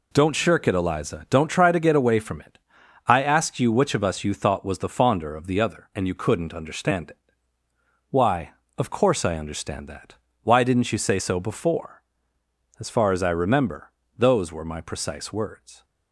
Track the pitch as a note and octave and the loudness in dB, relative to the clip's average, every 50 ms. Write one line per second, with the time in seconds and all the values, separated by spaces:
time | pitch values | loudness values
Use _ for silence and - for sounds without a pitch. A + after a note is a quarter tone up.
0 | _ _ _ C#3+ D3 D#3+ C3+ - - F3 E3+ - - A#2+ F#2+ F2+ F2 E2+ D#2+ D#2 | _ _ _ 2 2 4 2 0 2 2 2 4 2 2 0 2 0 0 -2 -4
1 | D2 - - D2+ D#2 _ - C3 D#3 D3 - F#3 F3+ F3 F3 F3 D#3+ D#3+ D3+ D3 | -6 -8 -12 -14 -4 _ 2 2 2 2 4 4 4 4 4 4 2 2 2 4
2 | B2 A#2+ A2+ G#2+ G#2+ - F2+ D2 - - _ _ _ _ _ _ _ _ _ - | 4 4 2 2 0 -4 -12 -12 -12 -20 _ _ _ _ _ _ _ _ _ -4
3 | _ - A#2+ C3 C#3 C#3+ D3 D#3+ - - - - B2+ A#2 A2 A#2+ C#3+ - - A2+ | _ 4 4 4 4 2 0 0 0 -2 -4 0 0 2 4 2 0 0 0 0
4 | G2+ F#2+ F2 - - G2+ G2 - - G#2+ G2 - - G2 F#2 - - F#2 - - | 0 -2 -2 -2 -4 -4 -4 0 2 0 0 0 -2 -6 -4 -4 -4 -6 0 2
5 | B2+ B2 G#2+ F2 D#2 D2+ D#2 D#2+ F2 F#2 F#2 G2 A2+ A2 - - - _ _ G2+ | 4 4 4 0 -4 -6 -10 -10 -6 -2 0 0 0 0 -4 -10 -20 _ _ -4
6 | F#2+ F#2 F2+ - - - A#2 E2+ E2+ D#2 E2+ E2 D#2+ D#2 - - - - G2+ F2+ | -4 -4 -4 -2 0 0 0 0 -2 -8 -8 -10 -12 -10 -12 -6 -2 -2 -2 -2
7 | D#2 - - _ _ _ _ _ _ _ _ _ _ _ _ _ _ _ _ _ | -6 -12 -18 _ _ _ _ _ _ _ _ _ _ _ _ _ _ _ _ _
8 | _ _ - C3+ B2 G#2+ F#2 E2+ D2+ - _ _ _ _ _ - - - - - | _ _ 0 2 2 2 0 -2 -6 -12 _ _ _ _ _ -8 -8 -6 0 2
9 | G#3 G3+ E2+ - - F#2 E2+ D#2 D2+ D2+ D2+ - - - D2 C#2 D2 C#2+ D2 - | 2 2 2 2 -2 -2 -2 -4 -6 -8 -10 -10 -10 -10 -10 -10 -12 -14 -16 -18
10 | - - - _ _ _ _ _ _ G#2+ A#2 B2+ B2 B2+ B2+ B2 A#2+ - - G#2 | -20 -20 -20 _ _ _ _ _ _ 4 4 4 4 4 2 2 2 0 -2 -4
11 | - - G#2 F#2 - - F#2+ F2+ F2+ G#2+ G#2 - - E3 E3 - - - - _ | -2 -2 -2 -2 -2 -2 -4 -2 -4 -6 -10 -2 -2 -2 -2 -2 -6 -10 -20 _
12 | _ _ _ _ _ _ _ _ _ _ _ _ _ _ _ _ A2+ - - A#2+ | _ _ _ _ _ _ _ _ _ _ _ _ _ _ _ _ -16 -4 0 2
13 | A2 G2 F#2+ F2 F#2+ F2 E2+ E2+ F2 F#2 B2+ D3 C3+ G2 D2+ C#2+ - _ _ _ | 2 2 2 2 0 0 0 0 0 2 2 2 2 -2 -4 -10 -16 _ _ _
14 | _ _ _ - A#2 B2+ C3 G#2+ F2+ D#2+ D#2+ D#2+ D#2 E2 D#2+ E2 D#2 - - - | _ _ _ 2 2 4 4 2 0 -4 -8 -10 -10 -8 -10 -10 -10 -12 -10 -8
15 | - - D2+ D2 - - - G#2 A2 F#2 - _ _ - - - _ _ _ _ | -8 -10 -10 -10 -14 -10 -8 -8 -8 -8 -10 _ _ -20 -20 -20 _ _ _ _
16 | _ _ | _ _